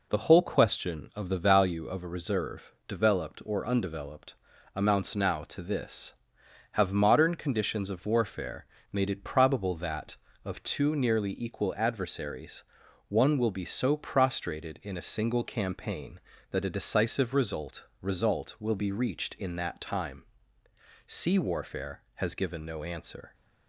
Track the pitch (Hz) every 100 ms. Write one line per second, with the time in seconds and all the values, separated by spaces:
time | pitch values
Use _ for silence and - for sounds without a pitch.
0 | _ 104 - 165 - - 110 - 92 80
1 | 67 - 92 90 95 98 95 82 65 92
2 | 87 87 85 98 69 60 - _ - 92
3 | 101 95 78 - - 104 - 123 92 78
4 | 71 76 - - _ - - - 101 101
5 | 90 104 95 80 76 - 87 95 - -
6 | - - _ _ - - _ - 95 101
7 | 104 123 165 170 143 110 104 107 98 95
8 | 104 117 107 - 64 57 - - _ 98
9 | 98 98 - - 135 131 95 82 82 78
10 | - - _ _ - 92 - - 143 156
11 | 123 113 101 - 120 - 98 90 113 110
12 | 92 - 73 65 78 - _ _ - _
13 | _ 104 135 147 120 95 87 - 131 151
14 | - 135 131 - - 78 80 76 101 92
15 | - - 113 120 117 - 95 - - 85
16 | 62 - _ - _ 95 92 - - 110
17 | 113 - 120 135 110 78 71 - - _
18 | 95 92 110 82 - - 107 104 101 101
19 | 123 - - - 95 87 87 - - 98
20 | 78 71 _ _ _ _ _ _ - -
21 | - - - 196 110 80 73 73 69 73
22 | _ - 90 - 90 80 80 80 80 85
23 | - - - _ _ _